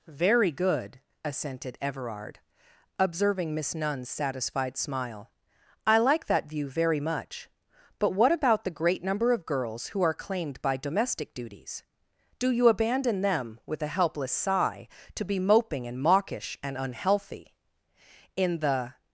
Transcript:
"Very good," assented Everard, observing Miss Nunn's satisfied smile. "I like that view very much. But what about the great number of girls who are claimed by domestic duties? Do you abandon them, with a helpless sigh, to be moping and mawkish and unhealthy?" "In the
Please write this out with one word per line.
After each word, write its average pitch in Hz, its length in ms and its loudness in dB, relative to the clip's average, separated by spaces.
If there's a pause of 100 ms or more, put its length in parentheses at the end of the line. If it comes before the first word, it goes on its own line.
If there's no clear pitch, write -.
"Very 185 420 2
good," 143 500 0 (240)
assented 135 560 -6
Everard, 117 600 -6 (580)
observing 180 560 0
Miss 151 220 -4
Nunn's 147 340 -4
satisfied 131 680 -4
smile. 120 540 -6 (560)
"I 220 140 4
like 269 260 2
that 160 240 0
view 147 180 -4
very 160 320 0
much. 143 500 -6 (500)
But 196 120 2
what 214 200 4
about 262 320 2
the 165 140 -4
great 175 260 2
number 202 280 0
of 233 140 0
girls 120 420 -2
who 196 140 -2
are 165 140 4
claimed 156 480 -6
by 135 140 0
domestic 160 580 -2
duties? 104 480 -10 (560)
Do 254 100 2
you 240 180 6
abandon 226 540 2
them, 135 460 -2
with 151 160 -4
a 151 40 -4
helpless 147 440 0
sigh, 123 560 -2 (260)
to - 100 -6
be 190 140 -2
moping 185 480 2
and 123 160 -6
mawkish 156 640 2
and 139 140 -6
unhealthy?" 135 800 -2 (800)
"In 180 220 0
the 131 340 0 (200)